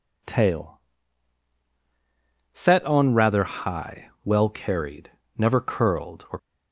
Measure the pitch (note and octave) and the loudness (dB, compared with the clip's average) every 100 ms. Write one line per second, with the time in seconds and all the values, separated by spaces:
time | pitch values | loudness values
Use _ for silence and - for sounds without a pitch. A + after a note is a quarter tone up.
0 | _ _ - - G#2 D#2+ - _ _ _ | _ _ -6 0 0 0 -10 _ _ _
1 | _ _ _ _ _ _ _ _ _ _ | _ _ _ _ _ _ _ _ _ _
2 | _ _ _ _ _ - - F3+ - D3 | _ _ _ _ _ -2 2 2 2 2
3 | C#3 A2+ A2 G2+ F#2 - F#2+ E2+ - - | 4 4 4 2 -2 -4 -6 -6 -10 -16
4 | - _ G2+ G#2 G#2+ - - F2+ D2 D2 | -20 _ 0 2 2 -2 -4 -4 -4 -10
5 | - _ _ - A2 B2 - - A2 E2 | -20 _ _ -2 0 0 -2 -2 0 0
6 | E2 E2 - - _ _ _ | -6 -16 -12 -14 _ _ _